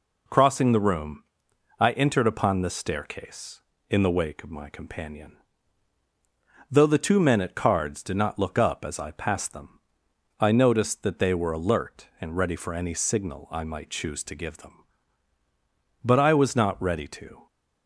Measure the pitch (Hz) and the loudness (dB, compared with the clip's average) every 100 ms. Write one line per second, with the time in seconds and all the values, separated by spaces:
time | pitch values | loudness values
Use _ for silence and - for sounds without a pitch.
0 | _ _ _ - 135 - 127 110 101 82 | _ _ _ 4 4 4 2 4 2 0
1 | 76 73 _ _ _ _ _ _ 113 120 | -4 -12 _ _ _ _ _ _ 0 2
2 | 143 139 113 - 101 95 90 - - 73 | 0 2 0 2 0 0 -2 -6 -6 -8
3 | - - - - - - _ _ _ 101 | -8 -14 -14 -18 -18 -20 _ _ _ 2
4 | 98 87 78 - 82 78 73 - 76 - | 2 2 -2 -8 -14 -14 -14 -14 -12 -12
5 | 78 73 73 _ _ _ _ _ _ _ | -12 -14 -18 _ _ _ _ _ _ _
6 | _ _ _ _ _ _ - 135 151 147 | _ _ _ _ _ _ 0 4 6 4
7 | - 202 156 110 92 - 123 95 76 71 | 4 4 6 4 0 0 2 2 -2 -8
8 | - 95 107 - 92 - 104 - 78 76 | -6 -2 -2 -2 -2 2 0 0 -10 -10
9 | 78 - - 98 - - 71 _ _ _ | -12 -6 -4 -4 -6 -12 -18 _ _ _
10 | _ _ _ _ 107 113 131 110 104 - | _ _ _ _ 2 6 6 4 0 -4
11 | 101 85 95 90 85 80 87 107 - - | -6 0 0 0 -2 -2 0 0 -2 -14
12 | - _ 82 85 90 82 - 85 87 82 | -20 _ -6 -2 -2 -4 -6 -6 -4 -4
13 | - 113 92 69 - 80 80 78 78 - | -2 -2 -4 -12 -10 -8 -6 -10 -10 -10
14 | 80 73 - 78 80 78 - - _ _ | -8 -8 -12 -10 -10 -12 -20 -20 _ _
15 | _ _ _ _ _ _ _ _ _ _ | _ _ _ _ _ _ _ _ _ _
16 | 117 127 147 156 135 123 101 - 90 82 | 2 4 6 4 2 2 0 0 -2 -2
17 | 73 - - - _ _ _ _ | -6 -14 -18 -20 _ _ _ _